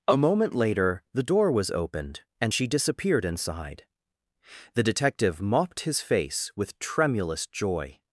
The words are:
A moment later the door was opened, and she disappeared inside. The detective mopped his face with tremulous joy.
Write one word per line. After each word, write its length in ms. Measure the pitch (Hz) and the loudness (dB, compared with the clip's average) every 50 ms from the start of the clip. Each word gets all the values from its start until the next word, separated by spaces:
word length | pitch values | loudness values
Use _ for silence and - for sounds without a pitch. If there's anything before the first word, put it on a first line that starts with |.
| _ | _
A 100 | - 127 | 4 4
moment 360 | 139 143 156 196 214 226 185 - | 6 4 4 4 2 0 0 2
later 480 | 120 113 110 104 98 92 92 90 95 _ _ - | 2 2 2 2 2 2 2 0 -2 _ _ -6
the 100 | 123 131 | -4 -2
door 280 | - 180 208 214 185 | 2 2 2 4 4
was 200 | 131 107 95 - | 2 2 0 0
opened, 500 | - 85 85 78 - 78 73 71 71 - _ _ _ _ | -2 -4 -4 -4 -6 -8 -8 -8 -12 -14 _ _ _ _
and 140 | 120 113 | -2 -2
she 160 | - - 131 | 0 -2 -2
disappeared 580 | 120 147 147 - - - - - 196 170 117 92 | 0 0 0 0 -2 -2 -2 0 0 2 2 2
inside. 600 | 87 85 85 - - 82 82 78 73 73 - _ _ _ _ _ _ _ _ _ _ _ _ _ - - - - - _ | -2 -4 -4 -6 -6 -8 -8 -10 -12 -12 -16 _ _ _ _ _ _ _ _ _ _ _ _ _ -20 -20 -20 -20 -4 _
The 80 | 120 110 | 0 0
detective 580 | 110 101 - 139 139 - - 117 95 82 80 | 2 0 2 0 0 0 2 0 0 0 0
mopped 400 | 98 101 113 143 185 180 - - | -2 2 2 2 2 0 -6 -8
his 200 | - 160 143 - | -6 -4 -4 -4
face 500 | - - 127 98 76 67 - - - - _ | 0 2 2 2 2 -2 -6 -8 -8 -8 _
with 240 | - - - - _ | -6 -6 -6 -6 _
tremulous 680 | - - - - 156 147 123 107 92 82 80 - - | -10 -4 0 0 2 2 2 0 -2 -2 -4 -6 -8
joy. 520 | _ - - 104 98 90 80 71 69 67 _ _ _ | _ -6 -4 -2 -2 -2 -2 -4 -8 -12 _ _ _